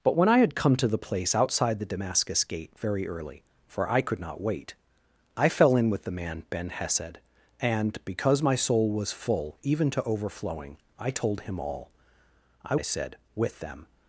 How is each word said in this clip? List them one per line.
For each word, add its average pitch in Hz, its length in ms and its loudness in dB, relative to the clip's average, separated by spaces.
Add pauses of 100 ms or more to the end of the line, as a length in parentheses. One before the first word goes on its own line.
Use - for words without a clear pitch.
"But - 120 4
when 175 140 6
I 240 100 6
had 220 160 4
come 139 220 6
to 131 100 2
the 107 100 2
place - 380 -2
outside 117 440 2
the 104 60 -2
Damascus 92 580 -2
Gate - 340 -6
very 98 300 -2
early, 78 360 -8 (240)
for 92 220 -2
I 120 120 4
could 117 180 -2
not 80 220 -8
wait 95 340 -4 (640)
I 123 100 4
fell 147 300 4
in 113 120 4
with 101 140 -2
the 101 80 -6
man 85 380 -6
Ben 87 200 -4
Hesed, 85 500 -4 (400)
and 110 440 0
because 135 380 0
my 139 140 2
soul 113 360 2
was 104 220 -4
full 80 500 -2
even 147 280 0
to 127 120 -2
overflowing, 92 760 -6 (220)
I 113 100 -4
told 107 320 -2
him 92 180 -6
all. 71 320 -8 (760)
'I,' 131 100 -2
I - 60 0
said, 67 360 -6 (180)
'with 113 240 -2
them. 71 280 -12 (220)